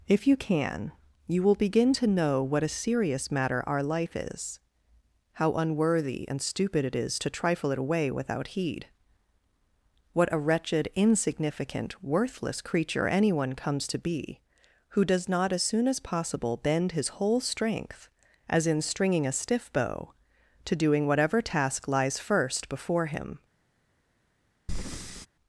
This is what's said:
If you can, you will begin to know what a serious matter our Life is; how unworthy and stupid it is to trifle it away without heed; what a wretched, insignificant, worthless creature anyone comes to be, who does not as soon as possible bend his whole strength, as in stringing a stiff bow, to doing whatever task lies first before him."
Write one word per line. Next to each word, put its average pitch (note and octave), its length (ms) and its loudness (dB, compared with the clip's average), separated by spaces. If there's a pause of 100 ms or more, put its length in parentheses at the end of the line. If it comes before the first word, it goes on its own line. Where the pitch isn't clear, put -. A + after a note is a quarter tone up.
If G3+ 200 4
you C#4 80 8
can, D3+ 560 -2 (360)
you F3+ 160 2
will G3+ 120 8
begin A3 380 4
to B3+ 140 2
know D3+ 360 4
what C#3+ 200 2
a D#3 60 0
serious G3 640 -2
matter B2+ 360 0
our C#3+ 160 0
Life D#3+ 320 -2
is; - 460 -8 (720)
how D#3+ 200 0
unworthy D#3+ 760 0
and C#3 120 -4
stupid E3 440 -2
it B2+ 100 -4
is B2 240 -2
to - 100 -4
trifle E3+ 440 -2
it C3 60 -2
away D3 300 0
without B2+ 400 -6
heed; F3 380 -6 (1300)
what F3 200 2
a D#3+ 60 0
wretched, D#3 560 0
insignificant, D#3 1040 0
worthless F#3 600 -2
creature - 480 -2
anyone D#3+ 460 2
comes C#3+ 340 -2
to - 100 -6
be, - 400 -6 (520)
who G3+ 120 2
does F3+ 240 2
not F#3 240 0
as F3+ 120 0
soon A#3 260 0
as C4 120 0
possible E3 600 -4
bend E3+ 320 2
his D#3+ 260 -2
whole A3 240 2
strength, - 720 -4 (400)
as D#3+ 160 2
in D#3 160 2
stringing F3+ 440 2
a C3+ 60 0
stiff - 400 -2
bow, A1 400 -2 (520)
to F3+ 120 0
doing D3 300 4
whatever D3+ 340 4
task C#3 480 -2
lies C3+ 320 0
first D#3 480 0
before E3+ 380 -2
him." - 340 -8 (2000)